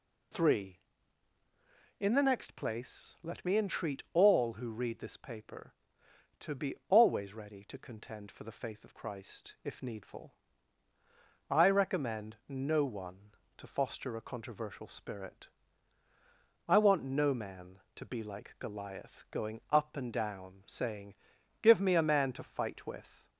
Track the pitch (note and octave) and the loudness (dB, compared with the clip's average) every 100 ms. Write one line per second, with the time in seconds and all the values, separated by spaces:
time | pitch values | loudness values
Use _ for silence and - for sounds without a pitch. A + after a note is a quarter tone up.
0 | _ _ _ - E3 A2+ F#2+ - _ _ | _ _ _ 2 4 4 -2 -14 _ _
1 | _ _ _ _ _ _ _ _ _ _ | _ _ _ _ _ _ _ _ _ _
2 | G3+ B3+ C4+ B3+ - - C3 A2 B2+ - | 2 4 4 0 -4 -6 -4 -4 -6 -10
3 | - - D3 C3 F3+ G#3 G3+ - D#3+ C3+ | -12 -10 -10 -4 0 0 0 -2 -2 -4
4 | - E3+ G3+ E3+ A#2 A2+ A#2+ A2 B2 A2 | 0 6 8 8 2 -2 -6 -2 -2 -2
5 | A2 - - A2+ - - - _ _ _ | -8 -10 -10 -10 -10 -14 -14 _ _ _
6 | _ - _ _ - C3+ C#3 - _ G3+ | _ -20 _ _ -8 -4 -4 -6 _ 6
7 | A3 A2+ G2+ G#2+ G#2 G2+ G2+ - - A2+ | 8 4 -4 -10 -10 -12 -12 -12 -10 -12
8 | - A2 G2+ - A2 - A2+ G#2+ A#2 - | -8 -10 -10 -10 -12 -6 -6 -6 -14 -8
9 | A#2 G2+ - - - - D3 - B2+ A2 | -6 -6 -8 -14 -14 -6 -6 -4 -6 -6
10 | - - D3+ _ _ _ _ _ _ _ | -8 -14 -14 _ _ _ _ _ _ _
11 | _ _ _ _ _ C#3+ F#3 G3 F#3+ F3+ | _ _ _ _ _ 4 6 6 2 0
12 | B2+ A2 G#2+ G#2+ - C3+ C#3 D#3 C#3+ G#2 | -2 -4 -6 -14 -8 -4 0 2 0 -2
13 | F2+ F#2 G#2 _ _ - - - C3+ - | -8 -12 -20 _ _ -18 -8 -2 -2 -2
14 | C3 A2+ - A#2+ A2 G#2+ G#2+ - A2 - | -6 -6 -6 -8 -8 -6 -8 -8 -12 -12
15 | - G#2 F#2+ _ - _ _ _ _ _ | -10 -8 -8 _ -20 _ _ _ _ _
16 | _ _ _ _ _ _ - F#3+ G#3 F#3 | _ _ _ _ _ _ 2 6 6 4
17 | C3+ C3+ D3 B2+ G2+ F#2 F2+ F#2+ _ - | 0 0 2 0 -4 -10 -14 -18 _ -14
18 | G#2 A#2+ G#2+ G#2 - - A#2 G#2 G2+ G2 | -8 -6 -6 -8 -12 -10 -8 -6 -8 -8
19 | - - - C3+ G#2+ A2+ _ D3+ - D3 | -12 -20 -8 -4 -4 -6 _ 2 2 -6
20 | B2 A#2 G#2+ G2 F#2 F#2+ - - B2 G#2+ | -4 -2 -2 -4 -14 -16 -12 -4 -4 -4
21 | G2+ - _ _ _ _ - F3 F#3+ F3 | -12 -18 _ _ _ _ 6 6 6 4
22 | D#3 D3 C3+ B2 A#2 - A2+ - - A2+ | 4 4 2 -2 -8 -4 -4 -4 -10 -10
23 | - - _ | -12 -20 _